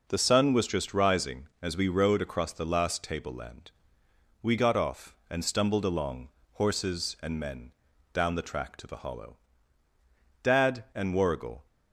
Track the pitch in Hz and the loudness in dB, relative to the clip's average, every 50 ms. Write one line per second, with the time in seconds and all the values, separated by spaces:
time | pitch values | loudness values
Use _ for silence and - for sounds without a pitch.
0 | _ _ 98 95 - - 123 131 135 143 131 120 104 - - 95 - - - 98 | _ _ -2 0 4 6 6 6 6 6 4 2 2 2 -2 -2 -2 0 0 2
1 | 98 98 95 87 - 69 62 64 69 - _ _ - 87 78 90 95 92 87 95 | 4 4 4 2 0 -4 -10 -12 -14 -18 _ _ -6 -6 -2 0 0 0 2 4
2 | 98 101 104 98 92 - - 87 85 82 - - 82 80 85 85 85 85 - - | 4 4 4 2 0 -2 -2 -4 -4 -4 -4 -8 -4 0 0 0 0 0 -2 -6
3 | - - 82 76 69 67 62 60 58 58 57 - - - _ _ _ _ _ _ | -6 -8 -8 -8 -8 -10 -12 -12 -14 -14 -16 -18 -20 -20 _ _ _ _ _ _
4 | _ _ _ _ _ _ _ _ - 110 117 107 123 120 110 104 82 71 65 - | _ _ _ _ _ _ _ _ 0 0 2 4 4 4 4 4 0 0 -4 -8
5 | - - - _ _ _ - 85 85 - - 107 104 104 104 107 98 95 85 80 | -18 -20 -20 _ _ _ -8 -4 -4 -2 0 0 2 2 2 2 0 0 0 0
6 | 73 67 64 64 - - _ _ _ _ _ - 104 104 98 - - 95 90 85 | -2 -4 -6 -10 -14 -18 _ _ _ _ _ 0 0 0 0 0 -2 -4 -4 -4
7 | - - - - - 80 80 78 76 71 67 62 60 64 _ _ _ _ _ _ | -6 -6 -6 -6 -6 -6 -4 -4 -4 -6 -8 -10 -14 -18 _ _ _ _ _ _
8 | _ _ _ 87 85 85 85 85 - - - 73 67 - - - - - 67 - | _ _ _ 0 0 2 0 -2 -4 -4 -6 -6 -6 -6 -10 -20 -14 -14 -14 -10
9 | - 69 62 58 53 55 - _ _ _ _ _ _ _ _ _ _ _ _ _ | -8 -10 -8 -8 -12 -16 -18 _ _ _ _ _ _ _ _ _ _ _ _ _
10 | _ _ _ _ _ _ _ _ - 123 127 135 135 135 127 120 - _ _ 107 | _ _ _ _ _ _ _ _ 0 2 4 4 4 2 0 -2 -14 _ _ -2
11 | 98 95 90 95 95 90 78 69 - 58 58 60 - _ _ _ _ _ | -2 0 2 4 4 4 2 0 -4 -12 -12 -14 -18 _ _ _ _ _